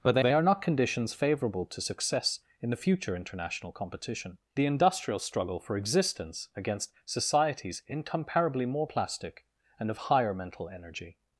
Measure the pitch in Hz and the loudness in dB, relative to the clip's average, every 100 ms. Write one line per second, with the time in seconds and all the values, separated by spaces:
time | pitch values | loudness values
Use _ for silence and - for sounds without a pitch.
0 | 127 120 123 151 170 196 - 139 123 - | 6 6 6 6 6 4 2 2 2 2
1 | 113 - 143 147 120 98 - - - 101 | -4 0 2 2 0 -2 -6 -6 -6 -4
2 | - 131 - - _ _ 120 117 - 185 | 0 0 0 -4 _ _ -4 0 2 2
3 | - 90 92 92 85 - 87 - 92 - | 0 -4 -6 -6 -6 -6 -10 -8 -8 -8
4 | - 113 - 82 _ - 143 143 180 - | -8 -8 -8 -14 _ 0 2 6 4 4
5 | - 101 - - 92 90 - 101 101 160 | -4 -4 -2 -2 -2 -4 -2 -4 2 2
6 | 190 - 82 - - - 98 101 - _ | 0 -4 -10 -10 -12 -8 -4 -4 -6 _
7 | - 123 - 147 156 139 92 85 - 151 | -6 -4 2 4 2 0 -8 -10 -8 -8
8 | - 165 151 170 170 127 123 143 151 - | -4 -4 0 2 2 0 0 -2 -2 -2
9 | 95 - 85 - _ _ _ _ 110 107 | -2 -6 -10 -12 _ _ _ _ -4 -4
10 | - 139 113 95 92 - 87 92 85 87 | 2 4 4 -2 -6 -8 -10 -10 -12 -12
11 | 85 _ _ | -14 _ _